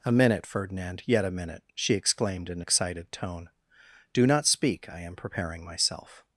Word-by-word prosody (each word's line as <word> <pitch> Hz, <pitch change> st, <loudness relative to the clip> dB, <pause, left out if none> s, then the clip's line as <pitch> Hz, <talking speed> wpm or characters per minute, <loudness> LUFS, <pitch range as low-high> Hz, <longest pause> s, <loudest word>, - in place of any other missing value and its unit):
'A 125 Hz, -, -1 dB
minute, 120 Hz, -5 st, +5 dB
Ferdinand, 95 Hz, -2 st, -7 dB
yet 115 Hz, -5 st, +3 dB
a 95 Hz, -, -3 dB
minute,' 90 Hz, -2 st, -9 dB
she -, -, +2 dB
exclaimed 90 Hz, -2 st, 0 dB
in 85 Hz, -1 st, -8 dB
excited 90 Hz, 0 st, +1 dB
tone; 85 Hz, -4 st, -10 dB, 0.6 s
'do 125 Hz, 0 st, +5 dB
not 145 Hz, +2 st, +4 dB
speak, -, -, +3 dB
I 80 Hz, -, -13 dB
am 85 Hz, +1 st, -12 dB
preparing 85 Hz, -1 st, -7 dB
myself. 85 Hz, -1 st, -2 dB
90 Hz, 170 wpm, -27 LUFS, 85-105 Hz, 0.6 s, minute